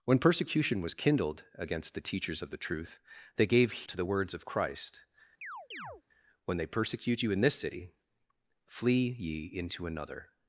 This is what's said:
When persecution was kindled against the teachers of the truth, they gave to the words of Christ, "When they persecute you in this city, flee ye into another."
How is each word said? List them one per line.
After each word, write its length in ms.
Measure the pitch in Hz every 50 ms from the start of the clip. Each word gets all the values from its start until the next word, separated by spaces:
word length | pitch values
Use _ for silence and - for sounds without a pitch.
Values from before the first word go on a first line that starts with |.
| _
When 140 | - 131
persecution 640 | 127 - 160 175 - - - - 156 147 - 117 98
was 140 | 85 85 -
kindled 500 | - - 147 151 131 87 76 76 - - - -
against 380 | - 87 80 85 80 - - -
the 80 | -
teachers 400 | - - - 95 - - 82 -
of 80 | 78 71
the 80 | -
truth, 420 | - - - 80 78 80 - - - _ - - - - - _
they 100 | - 110
gave 380 | 95 120 123 123 110 - - -
to 80 | - -
the 80 | 90
words 320 | 90 90 101 98 98 87 -
of 140 | 82 -
Christ, 560 | - - 110 92 67 69 - - - - - - _ _ _ - _ _ _ - 1077 - 880 659 _ - - - - 539 370 _ _ _ _ _ _ _ _ _
"When 140 | - 90
they 100 | 85 80
persecute 560 | - - 117 110 - - - - 120 120 - -
you 80 | 110
in 80 | 98 95
this 160 | 110 147 -
city, 400 | - - 76 - - 90 92 _ _ _ _ _ _ _ _ _ _ _ _ _ _ _
flee 480 | _ - - 117 123 123 127 127 123 123
ye 280 | 120 90 80 78 78 78
into 420 | 87 - 92 87 87 - - 87
another." 440 | 85 82 78 71 - 67 - - _ _ _ _